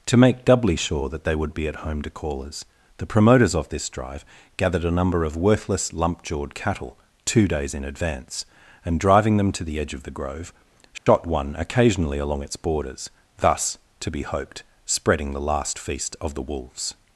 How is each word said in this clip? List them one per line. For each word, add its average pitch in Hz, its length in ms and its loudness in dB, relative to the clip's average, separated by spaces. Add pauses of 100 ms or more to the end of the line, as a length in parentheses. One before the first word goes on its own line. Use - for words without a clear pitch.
To - 100 4
make 123 280 6
doubly 117 300 4
sure 71 340 -4
that 76 140 -10
they 80 120 0
would 78 180 -4
be 78 140 -6
at 73 200 -8
home 76 140 -6
to - 80 -8
callers, 71 560 -10 (320)
the 92 80 -8
promoters 113 500 6
of 78 140 -2
this 76 200 -6
drive 67 360 -12 (320)
gathered 87 280 0
a 85 60 2
number 87 320 2
of 78 140 -4
worthless 101 560 0
lump 82 300 -2
jawed 73 300 -6
cattle - 460 -8 (240)
two 107 240 4
days 71 260 -2
in 69 120 -6
advance, 71 600 -8 (380)
and 85 160 -2
driving 104 380 6
them 98 160 2
to - 100 -8
the 78 160 -6
edge 76 140 -6
of 69 100 -12
the 73 80 -12
grove, 71 420 -10 (380)
shot - 340 4
one 73 320 -2
occasionally 87 600 2
along 71 260 -4
its - 140 -10
borders, 73 520 -4 (280)
thus, - 400 0 (220)
to - 120 -6
be 73 120 -6
hoped, - 400 -8 (220)
spreading 73 480 0
the 69 80 -6
last 73 380 -2
feast - 400 -8
of 80 140 -6
the 71 80 -6
wolves. 65 540 -8 (200)